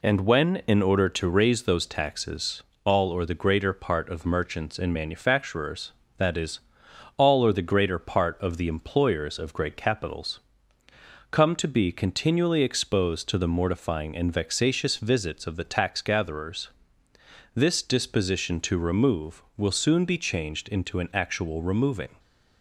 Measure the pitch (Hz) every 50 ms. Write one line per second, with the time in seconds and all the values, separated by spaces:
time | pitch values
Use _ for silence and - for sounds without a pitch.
0 | - 107 104 95 95 104 117 135 156 170 190 - - - 107 104 95 95 98 98
1 | 95 90 - - - 87 85 98 107 120 120 110 - - 90 85 - - - -
2 | 76 76 - - - 80 78 80 - - - - - _ _ _ _ 101 98 98
3 | 95 92 85 90 85 80 87 80 - 98 98 101 95 95 90 - - - 87 82
4 | 78 - 87 80 - 87 87 90 87 - - 85 78 76 - - 92 90 85 80
5 | 78 78 80 - - 127 131 139 - - - 82 76 73 76 - - - _ _
6 | _ _ _ _ 95 90 80 85 80 78 - - _ _ _ _ _ - - -
7 | - - _ - 139 139 139 131 120 113 98 98 87 80 98 101 101 92 90 82
8 | - - - 101 90 85 82 - 101 90 85 82 90 82 78 78 _ - - 143
9 | 143 127 90 76 73 73 - - 80 76 - - 78 73 - - - 110 110 -
10 | - 78 76 78 80 - - - _ _ _ _ _ _ _ _ _ - _ -
11 | - - - - - _ - - 156 160 170 - - 160 127 120 98 87 - -
12 | - 95 - - - 156 165 175 175 170 165 156 135 123 - - - _ - 98
13 | 90 87 82 80 - - - 92 87 85 85 87 90 90 87 - - - 82 78
14 | 76 78 76 82 87 87 82 87 80 - - - 120 131 127 - - 135 - -
15 | 110 107 131 120 98 80 - - - - 80 87 82 - - - 98 90 - -
16 | - - 104 107 101 87 76 76 76 82 101 - - - _ _ _ _ _ _
17 | _ _ _ _ _ - - - - _ _ 117 135 175 175 - - - 127 123
18 | - - - 117 95 90 95 87 - - 87 85 - - 95 87 85 85 87 104
19 | 127 139 110 80 78 80 - - _ _ _ - 101 101 98 - - 151 156 175
20 | 180 175 180 165 - - - 87 78 76 76 - - - 104 98 87 - - 90
21 | 87 - - 101 87 - - - 95 82 80 80 82 90 95 110 131 143 127 92
22 | 67 - - _ _ _ _ _ _ _ _ _